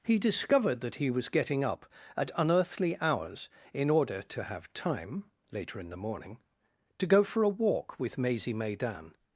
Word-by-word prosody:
He 225 -1 +4
discovered 215 - +3
that 120 -2 -5
he 140 -3 0
was 125 -1 -2
getting 140 -2 +1
up 135 - -3 0.3
at - - -1
unearthly 175 +1 +2
hours 160 -2 -1 0.2
in 140 +1 0
order 155 -10 +3
to - - -7
have - - -10
time, 200 +2 -4 0.3
later 110 - -7
in 85 -3 -10
the 90 - -11
morning, 105 0 -8 0.6
to - - 0
go 200 +2 +8
for 220 +2 +1
a 210 - +6
walk 210 +1 0
with 125 -3 -4
Maisie 125 -2 0
Maidan. 105 -7 -5
140 Hz, 175 wpm, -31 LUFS, -, 0.6 s, go